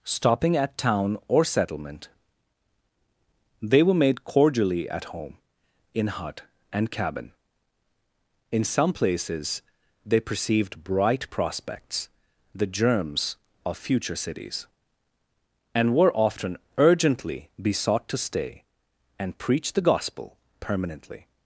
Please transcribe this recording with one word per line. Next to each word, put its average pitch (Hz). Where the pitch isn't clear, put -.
Stopping 156
at 139
town 104
or 147
settlement 76
they 123
were 180
made 135
cordially 110
at -
home -
in 107
hut 87
and 107
cabin. 71
In 113
some 151
places 87
they 113
perceived 107
bright 98
prospects, -
the 104
germs 95
of 90
future 117
cities, -
and 117
were 180
often 104
urgently 143
besought 104
to -
stay -
and 92
preach -
the 180
gospel -
permanently. 87